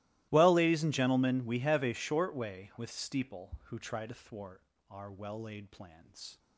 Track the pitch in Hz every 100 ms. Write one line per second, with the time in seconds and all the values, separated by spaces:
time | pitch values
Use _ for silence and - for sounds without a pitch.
0 | _ _ _ 147 180 170 165 160 156 135
1 | 127 131 127 127 120 120 143 151 131 113
2 | - 156 185 151 110 95 101 - 117 -
3 | - 139 127 95 95 - - 117 - 113
4 | 113 120 - 110 98 95 _ _ _ 98
5 | 101 95 104 110 110 104 98 - 92 78
6 | - - - - _